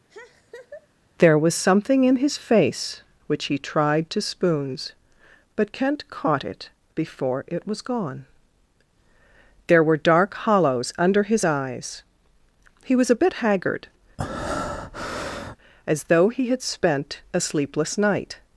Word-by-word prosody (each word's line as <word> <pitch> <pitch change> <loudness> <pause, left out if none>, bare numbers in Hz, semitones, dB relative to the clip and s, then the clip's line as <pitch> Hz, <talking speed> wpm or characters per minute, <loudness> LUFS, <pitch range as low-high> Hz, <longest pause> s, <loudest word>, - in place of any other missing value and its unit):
There 165 -4 +7
was 165 +2 +2
something 205 +10 +3
in 260 +1 +5
his 290 +2 0
face - - +1 0.2
which 150 - -2
he 145 -3 -2
tried 155 +2 0
to 210 - -2
spoons, 150 -10 -3 0.6
but 215 -1 -1
Kent 275 +3 -3
caught - - -2
it - - -11 0.2
before 140 -4 -4
it 170 0 -7
was 210 0 -6
gone. 155 - -6 1.4
There 165 -1 +7
were 160 0 +3
dark 170 +5 +4
hollows 150 - +1
under 195 +4 +3
his 220 -1 0
eyes. 140 -7 -3 0.8
He 260 - 0
was 255 0 +3
a 245 - +6
bit 360 +2 +2
haggard, 205 -6 -1 2.0
as 155 -2 -1
though 170 +2 +5
he 245 +2 -3
had 255 0 -1
spent 150 - -2
a 180 - 0
sleepless 150 -2 -2
night. 205 -1 -1
175 Hz, 125 wpm, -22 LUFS, 150-215 Hz, 2.0 s, There